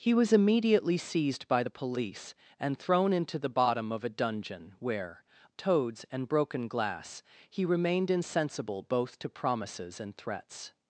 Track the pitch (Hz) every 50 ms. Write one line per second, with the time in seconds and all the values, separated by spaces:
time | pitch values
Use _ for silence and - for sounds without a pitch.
0 | - 233 240 233 240 208 220 208 202 208 220 233 220 226 214 196 - 175 180 165
1 | - - - 170 151 139 127 - - _ 131 123 123 123 _ - 139 127 123 123
2 | 120 98 - - - - - _ - - - _ 135 143 139 - - - 180 180
3 | 190 196 190 180 170 - - 151 139 135 117 127 127 120 117 120 113 110 113 110
4 | 113 117 107 - 127 113 110 107 98 - 101 87 80 101 95 _ 123 123 110 101
5 | 92 87 87 - _ _ _ - - _ _ - - 196 180 156 127 117 117 -
6 | - _ - 131 131 117 151 151 147 _ - 131 120 110 - 120 110 104 92 -
7 | - - - - _ _ - - - _ - - 185 170 175 175 175 170 175 185
8 | 190 180 185 180 170 - - 170 151 143 - - 120 104 101 98 - _ 127 123
9 | 123 127 - _ - - _ - - 131 123 113 104 98 - - 90 87 87 -
10 | 110 101 101 - - 117 104 92 - _ - - - - _ _ _